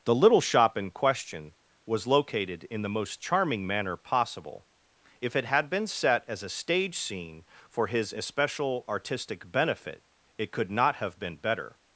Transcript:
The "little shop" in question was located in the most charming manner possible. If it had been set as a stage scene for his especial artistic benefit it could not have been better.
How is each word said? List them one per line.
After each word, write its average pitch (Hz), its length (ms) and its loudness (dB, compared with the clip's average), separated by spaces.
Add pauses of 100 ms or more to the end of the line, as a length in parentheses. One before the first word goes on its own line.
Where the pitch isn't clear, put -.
The 120 120 4
"little 190 260 8
shop" 117 360 4
in 98 120 -4
question 85 640 -2 (320)
was 110 220 -2
located 104 640 2
in 107 100 -4
the 104 80 -2
most 104 320 -4
charming 143 460 0
manner 98 280 -2
possible. - 720 -4 (540)
If 123 160 -4
it 135 100 0
had 143 240 2
been 196 160 -2
set 135 420 2
as 98 140 -8
a 98 80 -10
stage 180 480 -2
scene 82 480 -8 (240)
for 117 160 0
his 110 260 -2
especial 135 800 -4
artistic 104 600 -6
benefit 127 520 -2 (340)
it 107 140 -4
could 104 200 -4
not 123 240 2
have 98 240 -6
been 87 160 -8
better. 87 420 -4 (180)